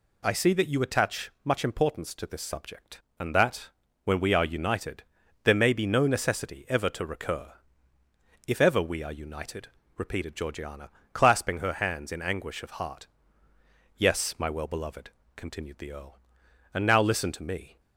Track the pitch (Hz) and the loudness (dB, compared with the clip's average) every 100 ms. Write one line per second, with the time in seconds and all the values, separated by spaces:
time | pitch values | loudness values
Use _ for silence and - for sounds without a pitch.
0 | _ _ - 107 180 185 170 139 131 - | _ _ -2 2 2 2 0 0 2 2
1 | 107 - - _ 143 139 131 - 151 - | 2 -2 -12 _ -2 0 0 2 0 0
2 | 82 - 87 - - 73 - - _ - | -12 -10 -10 -8 -8 -10 -10 -18 _ -20
3 | _ _ 85 87 120 - - _ _ _ | _ _ 2 4 4 2 -18 _ _ _
4 | - 92 95 92 82 80 87 110 - - | 0 2 4 4 2 0 -2 -2 -6 -14
5 | _ _ _ _ - 104 117 113 104 113 | _ _ _ _ 4 6 4 4 2 2
6 | 143 123 - 113 - 69 - 127 92 - | 2 2 0 -2 -8 -12 -4 -2 -2 -4
7 | 85 76 - 76 - - _ _ _ _ | -8 -6 -4 -4 -6 -20 _ _ _ _
8 | _ _ _ _ - 120 180 127 82 82 | _ _ _ _ -6 4 4 4 0 -4
9 | 76 76 76 73 76 101 - _ _ - | -6 -10 -12 -10 -10 -12 -16 _ _ -10
10 | 98 98 82 - 80 76 76 71 71 _ | -4 -4 -4 -6 -6 -6 -10 -12 -16 _
11 | _ - 127 113 - 87 95 85 98 80 | _ 6 6 6 0 -4 -4 -2 -4 -4
12 | 71 85 85 98 80 - 78 - 80 71 | -8 -6 -4 -4 -6 -10 -12 -8 -8 -8
13 | - _ _ _ _ _ _ _ _ _ | -20 _ _ _ _ _ _ _ _ _
14 | 95 - - - 80 78 76 82 78 - | 2 2 -4 -4 -4 -4 -4 -6 -6 -10
15 | - _ _ - 85 - 73 69 71 71 | -20 _ _ -14 -12 -10 -12 -12 -12 -12
16 | 69 _ _ _ _ _ _ 95 104 113 | -14 _ _ _ _ _ _ -2 4 4
17 | 107 110 92 - 78 90 - _ _ | 4 2 -2 -6 -8 -8 -10 _ _